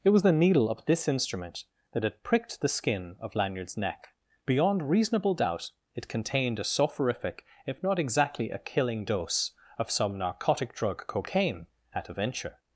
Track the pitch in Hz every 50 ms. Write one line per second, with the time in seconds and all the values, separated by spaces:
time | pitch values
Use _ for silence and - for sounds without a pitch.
0 | _ 196 208 208 180 196 165 156 170 185 190 147 110 110 113 - _ - 165 165
1 | - - 139 127 - - - 95 87 85 - - - _ _ _ _ _ - 117
2 | 107 107 - _ _ - 233 233 233 - - - - 143 - - - 135 107 95
3 | 90 87 87 - - 104 - 104 98 98 95 92 92 - - 113 101 90 - -
4 | - - _ _ _ _ _ _ _ - 127 131 160 196 202 190 151 135 165 220
5 | 220 - 226 214 185 202 185 - - 87 85 85 - - _ _ _ _ _ -
6 | - - - 117 104 - - 135 131 123 113 104 104 - - - 143 151 - -
7 | 139 123 117 - - 92 - - _ _ - - - - 131 - - 190 196 175
8 | 156 127 - 143 143 139 - - 113 - - - _ - - 147 131 123 113 107
9 | 101 92 107 92 82 - - - - - _ _ - - - - 113 - - -
10 | 110 101 98 98 92 90 92 - - - 143 - 131 117 - - 117 101 90 -
11 | - - - 101 95 - - 190 202 160 95 87 85 _ _ _ _ _ - 95
12 | - - - 101 101 123 123 - - - - _ _ _ _